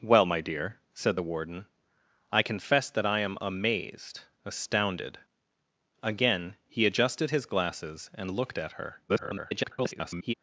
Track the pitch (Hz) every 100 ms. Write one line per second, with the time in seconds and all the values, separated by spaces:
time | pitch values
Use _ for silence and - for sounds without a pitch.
0 | 113 113 90 85 78 76 90 - _ -
1 | 113 92 82 82 80 87 101 _ _ _
2 | _ _ _ 110 - 101 - 143 - -
3 | 101 104 101 95 101 95 110 104 - -
4 | - - - _ 98 - - 107 104 90
5 | - - _ _ _ _ _ _ _ _
6 | 113 107 123 92 87 - _ - 107 110
7 | 123 - 156 147 120 98 87 - 80 78
8 | - - 92 98 131 - 78 - - -
9 | _ 101 - 98 - - - - 123 -
10 | - 87 - 113